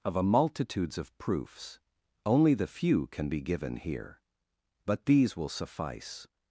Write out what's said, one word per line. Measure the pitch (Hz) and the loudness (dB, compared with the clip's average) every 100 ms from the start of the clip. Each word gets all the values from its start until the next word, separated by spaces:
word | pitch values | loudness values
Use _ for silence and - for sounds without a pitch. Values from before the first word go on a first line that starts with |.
Of | 104 | -2
a | 90 | 0
multitudes | 95 117 156 - 123 104 85 - | 4 4 2 -2 -4 -2 -2 -4
of | 76 _ | -10 _
proofs, | - 85 60 - - - _ _ _ _ | -2 -2 -4 -14 -18 -18 _ _ _ _
only | 104 131 160 | 2 4 6
the | 123 | 4
few | 92 - 175 107 67 | 0 -2 2 2 0
can | - 73 | -4 -2
be | 76 | -2
given | 69 85 69 | -2 -4 -4
here; | 60 80 65 53 - _ _ _ _ _ _ - | -6 -6 -8 -10 -18 _ _ _ _ _ _ -4
but | 104 | -2
these | - 143 123 - | 4 4 4 0
will | 76 | -8
suffice. | - 85 - 76 60 - - - _ _ | -8 -10 -8 -8 -8 -14 -18 -20 _ _